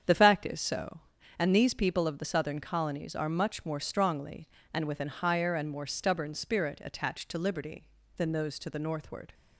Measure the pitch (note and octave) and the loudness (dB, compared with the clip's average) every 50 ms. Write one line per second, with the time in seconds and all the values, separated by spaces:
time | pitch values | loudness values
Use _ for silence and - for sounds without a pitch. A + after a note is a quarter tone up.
0 | _ - F3 - G#3+ G#3 G3+ - - - - D#3+ - - - - - - - E3 | _ 4 8 10 10 10 10 8 0 -6 -4 -2 -2 -2 -2 -4 -6 -8 -12 -16
1 | - _ _ _ - - - - E3+ F#3+ F#3 G#3 A#3+ B3+ - - G#3 F3+ F3 F#3 | -20 _ _ _ -20 -20 -4 0 2 6 6 6 6 4 4 2 0 2 2 2
2 | E3 D#3+ C#3+ C#3+ D3+ - - E3 D3+ D3+ C#3+ D3+ - - F3 E3+ D#3+ D3+ C#3+ C#3+ | 0 0 -2 -4 -8 0 0 0 0 0 -4 -6 -6 -4 -2 -2 -2 -2 -4 -6
3 | - D#3 - - D3+ D#3 E3 E3+ G3 G#3+ - - - D#3+ D3+ C#3+ - - - G3+ | -8 -6 -4 -4 -2 0 0 0 0 0 -2 -8 -6 -6 -6 -4 -6 -4 0 2
4 | G3 F#3 D#3+ C#3 C#3 - - - D#3 _ - - _ _ - - D#3 D3 D3 - | 2 2 0 -2 -8 -10 -12 -14 -16 _ -20 -20 _ _ -4 -4 -2 -2 -2 -4
5 | C#3+ D3 - - - F3 E3+ E3+ E3+ F3 F3 D#3 D3 D3+ C#3+ C#3+ D3 - - - | -4 -6 -6 -2 0 0 2 2 0 0 0 -2 -4 -4 -6 -8 -6 -6 -8 -2
6 | - F#3+ F#3 E3 D3+ D3 D3+ - - - A3+ G#3 E3+ C#3+ - - - - - - | 0 0 0 0 -2 -6 -6 -8 -4 -2 0 0 0 -2 -4 -8 -12 -12 -8 -4
7 | - C3 - - - _ - E3 E3+ G3+ F#3 D#3+ C#3 D3+ - - - - - _ | -4 -4 -4 -6 -10 _ -6 -2 -2 -2 -2 -2 -8 -10 -12 -14 -18 -20 -20 _
8 | _ _ - - E3+ D#3+ D#3+ D#3 D#3 D3+ - - - D#3+ - D3 D3+ D#3+ D#3+ D#3 | _ _ -4 -2 -2 0 0 -2 -2 -4 -6 -8 -10 -8 -6 -4 -4 -4 -4 -6
9 | - - - - - - - _ _ _ - | -6 -10 -12 -12 -12 -16 -20 _ _ _ -20